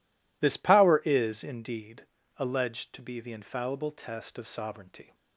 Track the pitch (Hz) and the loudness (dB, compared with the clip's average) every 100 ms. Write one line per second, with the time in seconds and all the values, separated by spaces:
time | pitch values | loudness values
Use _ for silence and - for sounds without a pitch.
0 | _ _ _ _ 147 - - 202 190 151 | _ _ _ _ 0 0 6 8 8 6
1 | 156 139 110 110 151 120 117 113 107 113 | 4 2 2 -4 -8 -8 -6 -8 -10 -20
2 | - _ _ - 131 131 123 113 - - | -20 _ _ -6 -2 0 -2 -4 -12 -12
3 | 123 120 117 113 - 127 123 135 151 147 | -10 -10 -10 -12 -8 -6 -4 -4 -6 -8
4 | - 113 - - - - 107 104 92 - | -10 -10 -8 -10 -8 -6 -6 -10 -16 -18
5 | - _ _ | -20 _ _